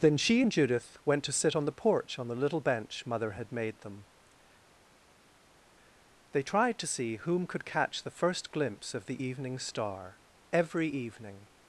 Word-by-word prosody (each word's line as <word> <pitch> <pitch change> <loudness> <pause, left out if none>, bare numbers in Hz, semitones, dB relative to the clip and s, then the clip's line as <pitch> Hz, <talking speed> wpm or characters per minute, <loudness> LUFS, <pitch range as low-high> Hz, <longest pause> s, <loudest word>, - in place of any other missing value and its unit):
Then 155 -3 +8
she 230 - +6
and 260 -3 +6
Judith 135 - +2
went 145 -1 +3
to 140 - -2
sit 160 +4 +4
on 150 - +1
the 150 - -1
porch 220 -2 +2
on 125 -2 -6
the 120 - -4
little 145 +5 0
bench 115 -6 -1
Mother 115 -2 -2
had 115 +4 -10
made 110 -3 -4
them. 100 -1 -15 2.3
They 140 - +1
tried 220 - +3
to 165 - -3
see 120 -6 -1
whom 175 +9 0
could - - -6
catch - - 0
the - - -8
first 175 +1 -1
glimpse 135 -10 -3
of - - -6
the 135 0 -5
evening 130 0 -5
star 95 -6 -6 0.3
every 165 -1 +3
evening. 115 -8 -8
135 Hz, 175 wpm, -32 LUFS, 115-160 Hz, 2.3 s, Then